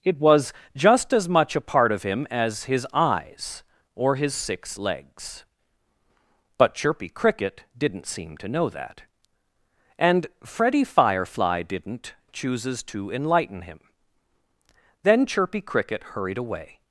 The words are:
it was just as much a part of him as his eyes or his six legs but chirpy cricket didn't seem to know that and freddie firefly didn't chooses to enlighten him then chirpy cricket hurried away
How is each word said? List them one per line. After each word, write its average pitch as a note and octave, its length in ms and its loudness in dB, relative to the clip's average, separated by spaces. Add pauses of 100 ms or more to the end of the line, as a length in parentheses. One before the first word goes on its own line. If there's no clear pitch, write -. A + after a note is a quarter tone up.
it F3 160 0
was D3+ 340 6 (220)
just G#3 380 4
as G3 160 0
much E3 260 2
a D3 60 0
part A#2+ 300 2
of G2+ 120 -2
him G#2 280 -2
as A2+ 320 -2
his C3 300 -2
eyes B2 680 -2 (320)
or C3 200 0
his C#3 180 -4
six - 440 -8
legs E2+ 680 -8 (1120)
but - 160 4
chirpy B2+ 360 -4
cricket - 540 -2 (140)
didn't A#2+ 280 -4
seem D#2+ 320 -12
to - 100 -12
know D3 220 -2
that C#2+ 340 -12 (960)
and F3 300 2 (160)
freddie C4 400 0
firefly F#2 800 0
didn't F#2+ 520 -10 (160)
chooses B2+ 520 -6
to G2+ 280 -8
enlighten C3 520 -2
him E2+ 160 -16 (1200)
then A3+ 220 6
chirpy G3+ 360 -2
cricket G#2+ 420 -4
hurried G2 340 -6
away G#2 420 -10 (100)